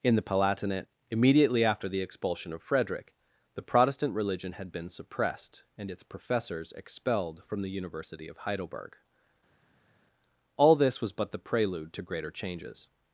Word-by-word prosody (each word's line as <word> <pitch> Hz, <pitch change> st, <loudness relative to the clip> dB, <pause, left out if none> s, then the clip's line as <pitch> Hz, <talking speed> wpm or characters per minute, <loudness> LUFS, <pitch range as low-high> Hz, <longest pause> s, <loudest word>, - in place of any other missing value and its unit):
In 120 Hz, -2 st, +6 dB
the 110 Hz, -, +2 dB
Palatinate, 95 Hz, 0 st, 0 dB, 0.2 s
immediately 125 Hz, +1 st, +6 dB
after 105 Hz, -3 st, +2 dB
the 95 Hz, 0 st, -2 dB
expulsion 90 Hz, -2 st, -5 dB
of 80 Hz, -, -10 dB
Frederick, -, -, -1 dB, 0.4 s
the -, -, -8 dB
Protestant 140 Hz, +4 st, +3 dB
religion 95 Hz, -4 st, -2 dB
had 95 Hz, -2 st, -11 dB
been 85 Hz, 0 st, -8 dB
suppressed, 90 Hz, -, -5 dB
and 100 Hz, -2 st, -8 dB
its 90 Hz, -, -12 dB
professors 80 Hz, 0 st, -4 dB
expelled 95 Hz, -10 st, -3 dB
from 105 Hz, -, -5 dB
the 95 Hz, -1 st, -4 dB
University 80 Hz, -4 st, -8 dB
of -, -, -15 dB
Heidelberg. -, -, -6 dB, 1.6 s
All 155 Hz, +3 st, +10 dB
this 135 Hz, -4 st, +2 dB
was 105 Hz, -4 st, -2 dB
but -, -, -4 dB
the -, -, -6 dB
prelude 90 Hz, -8 st, -1 dB
to -, -, -7 dB
greater -, -, -6 dB
changes. 90 Hz, -3 st, -9 dB
100 Hz, 150 wpm, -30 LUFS, 90-115 Hz, 1.6 s, All